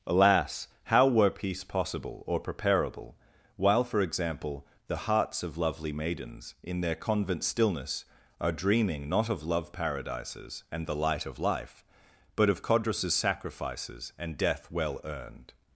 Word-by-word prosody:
Alas, 95 +2 +5 0.2
how 130 - +7
were 110 -6 +6
peace 95 -1 -5
possible - - -4
or - - 0
preparable, - - 0 0.4
while 100 +5 +5
for 120 -4 0
example, 80 -5 -3 0.2
the - - -4
hearts 110 -1 +2
of 85 -3 -6
lovely 80 -2 -2
Maidens, 80 +3 -6
in 90 +1 -4
their 85 -2 0
convent 100 -6 -1
stillness, 100 - +1 0.3
are 85 - +1
dreaming 95 -5 +1
not 110 +8 +2
of 115 - -2
Love 85 +1 -1
paradises 80 -7 -5
and 80 -1 -5
the 75 - -2
light 80 0 0
of - - -9
Life, - - -2 0.5
but 105 -1 +5
of 100 - +1
Codrus's 110 -6 +2
sacrifices - - -2
and 80 -4 -6
Death - - 0
well 80 -4 -2
earned? 75 -4 -10
85 Hz, 145 wpm, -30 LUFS, 80-105 Hz, 0.5 s, how